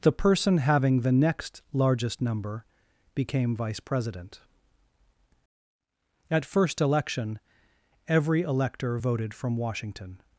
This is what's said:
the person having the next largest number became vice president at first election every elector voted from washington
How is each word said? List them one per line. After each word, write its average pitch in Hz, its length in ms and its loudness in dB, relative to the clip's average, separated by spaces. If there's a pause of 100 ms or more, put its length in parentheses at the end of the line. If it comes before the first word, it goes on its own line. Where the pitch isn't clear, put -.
the 156 100 6
person 190 460 2
having 131 440 4
the 127 100 2
next 147 500 0 (120)
largest 131 480 0
number 110 440 -4 (480)
became 127 420 -2
vice 110 240 -6
president 104 640 -6 (1900)
at 160 120 2
first 190 380 0
election 135 580 0 (680)
every 160 340 2
elector 131 560 -2
voted 113 380 -2
from 120 240 -4
washington 107 640 -8 (160)